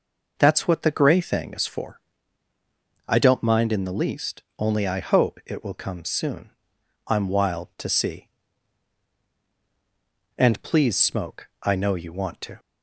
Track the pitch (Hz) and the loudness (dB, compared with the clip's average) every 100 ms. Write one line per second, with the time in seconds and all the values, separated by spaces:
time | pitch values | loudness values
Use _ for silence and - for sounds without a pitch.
0 | _ _ _ _ 147 - - 165 156 - | _ _ _ _ 4 4 0 0 0 4
1 | 143 180 - 87 - - - - - - | 4 4 0 -4 -4 -8 -6 -6 -8 -12
2 | _ _ _ _ _ _ _ _ _ _ | _ _ _ _ _ _ _ _ _ _
3 | - 113 127 127 113 113 113 104 92 95 | -2 4 4 4 2 2 2 0 -2 -2
4 | 147 143 - - _ - 110 107 98 92 | -4 -4 -10 -12 _ -4 -2 0 0 -4
5 | - 190 101 - - 101 101 - - 90 | 2 2 2 -4 -10 -8 -8 -8 -8 -8
6 | 82 - 151 92 - _ _ _ _ _ | -8 -6 -4 -6 -12 _ _ _ _ _
7 | - 107 98 98 98 85 87 - - - | -2 0 2 2 0 -2 -10 -10 -4 -2
8 | 92 80 _ _ _ _ _ _ _ _ | -4 -6 _ _ _ _ _ _ _ _
9 | _ _ _ _ _ _ _ _ _ _ | _ _ _ _ _ _ _ _ _ _
10 | _ _ _ - 123 110 - 160 135 - | _ _ _ 2 4 4 0 2 2 0
11 | - 113 85 - - _ 101 95 101 92 | -2 -2 -6 -10 -20 _ -2 0 0 -2
12 | 85 85 95 - - 101 _ _ | -6 -6 -6 -8 -16 -16 _ _